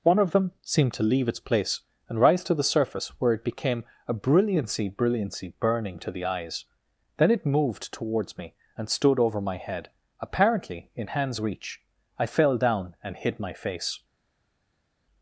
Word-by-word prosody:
One 170 +3 +6
of 200 -5 +4
them 190 -1 +2
seemed 140 -8 +2
to - - -2
leave 125 +3 +3
its 115 - -2
place, - - 0 0.3
and 115 - -4
rise 180 +9 +7
to 175 - +2
the 145 - 0
surface, 145 -1 +1
where 120 -2 +4
it 115 0 -6
became 120 -1 -2 0.2
a 120 - 0
brilliancy 135 - +2
brilliancy 100 -4 -2
burning 115 -6 -1
to - - -7
the 90 0 -6
eyes. 90 -3 -4 0.5
Then - - +6
it 230 -6 +2
moved 140 -5 0
towards 110 -3 -3
me, - - -12 0.2
and 110 -1 -7
stood 140 -2 +4
over 115 -3 +2
my 95 -2 -3
head, - - -8 0.3
apparently 190 - +1
in 115 -4 -6
hand's 130 -3 -2
reach. 110 -3 -5 0.4
I - - +1
fell 145 -5 +4
down 105 -8 0
and - - -8
hid - - -3
my - - -6
face. - - -4
120 Hz, 175 wpm, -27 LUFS, 105-145 Hz, 0.5 s, rise